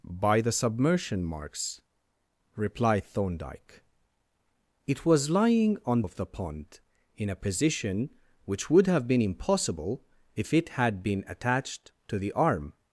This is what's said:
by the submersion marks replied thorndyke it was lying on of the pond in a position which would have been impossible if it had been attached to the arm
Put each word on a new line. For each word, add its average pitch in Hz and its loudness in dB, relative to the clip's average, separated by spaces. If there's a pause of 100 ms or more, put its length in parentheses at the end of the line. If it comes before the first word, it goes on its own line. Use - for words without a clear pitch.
by 104 2
the 113 0
submersion 120 0
marks 78 -8 (760)
replied 107 2
thorndyke 82 -6 (1040)
it - -4
was 151 4
lying 214 4
on 120 4
of 95 -6
the 95 -4
pond 76 -10 (380)
in 104 -4
a 95 -4
position 107 -2 (340)
which - -6
would 180 6
have 147 0
been 127 4
impossible 101 -2 (320)
if - -4
it 165 2
had 110 -2
been 98 -2
attached - -6 (180)
to 107 -4
the 98 -4
arm 98 0 (180)